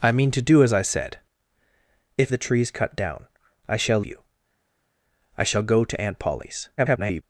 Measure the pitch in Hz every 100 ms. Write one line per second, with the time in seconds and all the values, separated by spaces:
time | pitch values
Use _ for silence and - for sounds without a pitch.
0 | 117 123 135 131 123 156 127 104 95 78
1 | 65 - _ _ _ _ _ _ _ _
2 | _ - 135 123 - 123 120 - - -
3 | 92 69 - _ _ _ - 107 - 110
4 | 101 - _ _ _ _ _ _ _ _
5 | _ _ _ - - 104 110 113 113 -
6 | 101 - - 67 - - - - 131 120
7 | 104 82